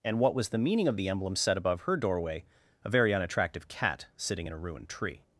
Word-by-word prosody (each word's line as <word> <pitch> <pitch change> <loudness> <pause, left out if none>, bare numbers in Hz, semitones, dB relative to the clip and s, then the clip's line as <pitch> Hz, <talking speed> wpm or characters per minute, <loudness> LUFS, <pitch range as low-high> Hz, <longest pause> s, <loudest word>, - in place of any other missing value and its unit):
And 110 0 0
what 130 +1 +5
was 120 -7 0
the 115 - -2
meaning 195 - +3
of 110 - +2
the 95 0 -1
emblem 95 0 -2
set 95 0 +3
above 90 -2 0
her 185 - +1
doorway, 85 - -2 0.4
a - - -7
very 120 -4 +6
unattractive 95 -3 -1
cat - - -1
sitting 85 0 -3
in 80 - -8
a 80 - -9
ruined 85 -1 -10
tree? - - -6
95 Hz, 235 wpm, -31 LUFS, 85-115 Hz, 0.4 s, very